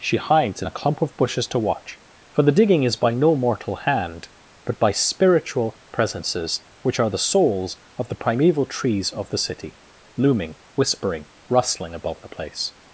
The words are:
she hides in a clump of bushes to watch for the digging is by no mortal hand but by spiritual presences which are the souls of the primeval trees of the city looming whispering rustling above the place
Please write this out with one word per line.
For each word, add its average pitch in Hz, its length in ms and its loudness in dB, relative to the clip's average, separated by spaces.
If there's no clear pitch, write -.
she - 140 0
hides 135 460 2
in 87 40 -4
a - 60 -6
clump - 300 -2
of 151 160 -4
bushes 123 300 0
to 123 120 0
watch - 400 -4
for 147 100 2
the 143 120 6
digging 185 300 6
is 123 120 0
by 117 180 0
no 151 220 4
mortal 117 400 -2
hand 87 540 -4
but - 160 -4
by 107 120 4
spiritual - 920 0
presences 87 720 -4
which 131 160 0
are 113 100 2
the 98 80 -4
souls 104 640 0
of 123 100 -4
the 113 80 -6
primeval 139 500 2
trees 104 460 -2
of 101 180 -8
the - 80 -4
city - 440 -8
looming 110 400 0
whispering 90 540 -2
rustling 95 440 0
above 82 280 -6
the - 80 -20
place - 460 -10